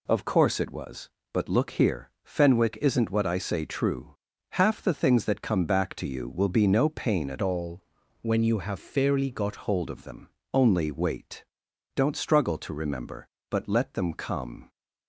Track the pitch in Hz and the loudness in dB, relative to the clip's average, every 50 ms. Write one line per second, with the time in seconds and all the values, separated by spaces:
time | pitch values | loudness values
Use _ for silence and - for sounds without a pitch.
0 | _ - 113 104 - - - 170 147 113 - - 82 - - 71 69 - - - | _ 0 0 0 0 0 4 4 4 4 2 -2 -4 -4 -4 -10 -10 -10 -14 -16
1 | - - _ _ _ _ - 92 - - 90 117 135 - - - 139 92 65 60 | -18 -20 _ _ _ _ -2 -2 -2 2 0 0 0 0 0 2 2 2 2 -2
2 | - _ _ _ _ - - - 147 139 127 117 117 110 - - - 139 123 139 | -10 _ _ _ _ -10 2 4 4 6 6 4 2 0 0 0 0 0 2 2
3 | 113 92 92 104 101 90 87 92 - - - 82 78 - - - - 101 73 62 | 0 0 0 0 0 0 -2 -2 -2 -2 -2 -2 -2 -4 -4 0 0 0 0 -2
4 | 62 - - _ _ _ _ _ _ _ - - 185 214 214 - - 202 156 - | -8 -14 -20 _ _ _ _ _ _ _ 0 2 2 2 2 0 -2 -2 0 2
5 | - 139 127 113 - - 101 - - - 110 95 87 78 95 95 95 - - - | 2 4 4 4 2 0 -4 -4 -2 -2 0 0 2 2 2 0 0 -2 -6 -6
6 | 82 73 65 65 60 62 64 78 98 95 90 110 104 98 98 110 139 156 - - | -6 -6 -4 -6 -6 -6 -2 0 0 2 4 4 4 6 4 4 2 0 -2 -4
7 | - 123 104 87 73 69 67 - 104 95 92 87 87 85 85 87 _ _ _ _ | -2 0 0 0 -2 -4 -4 -4 -2 -2 -2 -2 -4 -6 -10 -12 _ _ _ _
8 | _ _ _ _ - 113 117 113 113 113 113 101 85 101 101 95 - - - 135 | _ _ _ _ -2 0 0 2 2 2 0 0 -2 -6 -8 -8 -10 -4 -2 0
9 | 135 139 143 139 139 135 117 - 104 104 - - - - 101 90 85 71 67 64 | 0 2 0 0 -2 -4 -4 -4 -4 -4 -4 -6 -2 -2 0 0 -2 -4 -8 -10
10 | - 71 58 58 - _ _ _ _ _ - 139 131 117 95 87 80 76 69 76 | -12 -14 -14 -14 -18 _ _ _ _ _ 0 4 4 6 4 4 2 0 -2 -2
11 | 87 85 69 55 - _ - - - _ _ _ _ _ _ _ _ _ _ - | -2 -2 -2 -4 -10 _ -20 -20 -20 _ _ _ _ _ _ _ _ _ _ 0
12 | 135 147 143 - - - 156 151 131 - 80 73 - - 78 73 78 73 69 64 | 0 0 0 -4 0 2 2 2 4 2 -4 -4 -4 -8 -6 -4 -2 -2 -2 -4
13 | 60 62 64 58 - _ _ _ _ _ - 98 - - 101 117 139 _ _ - | -6 -8 -10 -12 -14 _ _ _ _ _ -4 -2 -2 0 0 0 0 _ _ -2
14 | 92 87 80 - - - 101 76 64 60 58 57 - - _ _ _ _ _ _ | -2 -2 -4 -6 -6 -4 -4 -4 -4 -6 -10 -14 -16 -20 _ _ _ _ _ _
15 | _ | _